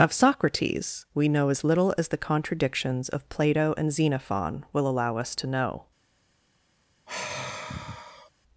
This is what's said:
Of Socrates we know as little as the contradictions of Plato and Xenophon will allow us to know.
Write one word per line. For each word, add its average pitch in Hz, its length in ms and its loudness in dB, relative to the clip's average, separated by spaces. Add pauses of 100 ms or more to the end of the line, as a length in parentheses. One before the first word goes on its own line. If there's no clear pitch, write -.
Of 160 120 4
Socrates - 1000 2
we 151 160 4
know 147 200 4
as 139 140 0
little 170 320 4
as 165 120 -2
the 151 100 -2
contradictions 139 880 -2
of - 220 -6
Plato 156 480 2
and 156 140 0
Xenophon 139 840 0
will 143 140 2
allow 120 300 0
us 120 180 -6
to - 120 -6
know. 131 380 -2 (2750)